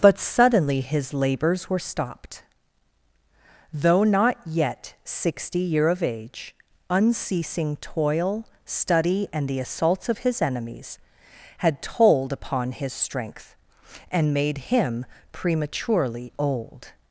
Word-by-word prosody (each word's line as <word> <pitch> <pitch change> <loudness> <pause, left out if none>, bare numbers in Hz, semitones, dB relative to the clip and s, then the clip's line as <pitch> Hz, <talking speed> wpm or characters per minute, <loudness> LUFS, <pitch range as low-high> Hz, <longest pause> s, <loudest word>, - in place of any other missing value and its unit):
But 200 -1 +9
suddenly 195 - +5
his 140 +1 -3
labors 140 +6 0
were 185 -1 0
stopped. 155 -6 -7 1.3
Though 170 +5 +4
not 215 +3 +4
yet 160 -5 -3
sixty 175 - 0
year 160 -4 +2
of 180 +2 +1
age, 115 -4 -6 0.3
unceasing 180 -6 +1
toil, 170 +10 -2 0.2
study, 180 +4 +1
and 150 -3 -3
the 135 -1 -3
assaults 165 - 0
of 230 - 0
his 250 -4 0
enemies, 125 -7 -4 0.6
had 160 -5 +1
told 140 - +4
upon 130 -2 -4
his 130 0 -5
strength, 125 -5 -2 0.6
and 155 -5 +1
made 145 0 0
him 130 - -1 0.3
prematurely 150 - -2
old. 135 -6 -4
155 Hz, 110 wpm, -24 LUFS, 135-185 Hz, 1.3 s, But